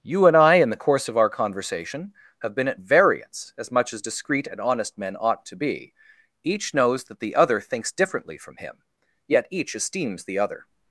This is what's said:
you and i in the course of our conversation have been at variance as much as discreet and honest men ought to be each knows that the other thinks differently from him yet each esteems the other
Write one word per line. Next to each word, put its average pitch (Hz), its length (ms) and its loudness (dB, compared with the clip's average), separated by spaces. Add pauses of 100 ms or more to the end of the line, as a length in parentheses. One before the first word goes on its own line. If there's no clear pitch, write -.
you 185 220 0
and 160 100 10
i 160 200 8
in 143 160 4
the 107 60 -4
course 139 300 0
of 113 100 -2
our 110 120 4
conversation 101 840 -6 (280)
have 107 140 -8
been 131 120 -2
at - 120 -6
variance 113 760 0
as - 140 -12
much 123 220 0
as 110 80 -12
discreet 139 460 -6
and 98 120 -12
honest 117 380 -4
men 98 220 -8
ought 113 260 -2
to - 100 -18
be 92 380 -6 (500)
each 208 300 -6
knows 127 300 0
that - 160 -20
the 110 160 -8
other 127 260 4
thinks - 300 -8
differently - 460 -6
from 71 200 -20
him - 200 -14 (500)
yet 107 240 0
each 175 240 -8
esteems 110 480 -6
the 95 160 -6
other - 260 -4 (240)